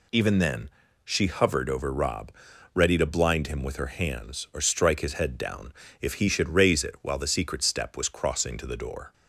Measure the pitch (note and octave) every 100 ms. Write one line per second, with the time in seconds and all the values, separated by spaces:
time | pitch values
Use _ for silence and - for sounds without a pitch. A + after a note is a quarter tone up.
0 | _ A#2 G#2+ G2+ E2+ A#1 A#1 _ _ _
1 | - - F2+ - A#2 C#2 B1+ C2 C2+ C2+
2 | C#2 G#1+ G#1 - - - - F2+ E2+ F2
3 | D#2 D#2+ E2 E2 D2 D2 C2+ C2 C2 -
4 | E2+ B1 A1 - - D2 - - E2+ D#2
5 | D2 - D2 B1 - - G#1 - - -
6 | - - G2+ - - E2 F#2+ D2+ - -
7 | - C#2 C#2+ - F2 - - - A1 -
8 | - - C#2 - B1+ A#1+ C2 B1 A#1 -
9 | - _